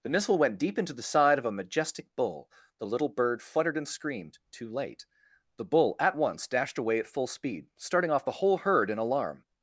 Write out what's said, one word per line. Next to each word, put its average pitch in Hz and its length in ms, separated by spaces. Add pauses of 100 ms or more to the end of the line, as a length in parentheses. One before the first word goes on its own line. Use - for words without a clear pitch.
The - 60
missile 190 300
went 151 180
deep 277 220
into 165 140
the 120 100
side 143 340
of 123 80
a 113 60
majestic 101 640
bull. 95 340 (300)
The 110 80
little 127 220
bird 120 340
fluttered 160 340
and 147 100
screamed 110 520 (100)
too - 180
late. 113 380 (520)
The 110 80
bull 147 340
at 165 180
once 143 320
dashed 127 320
away 113 220
at 107 60
full 127 200
speed, 98 400 (100)
starting 175 340
off 139 140
the - 140
whole 190 200
herd 127 320
in 107 80
alarm. 113 460 (180)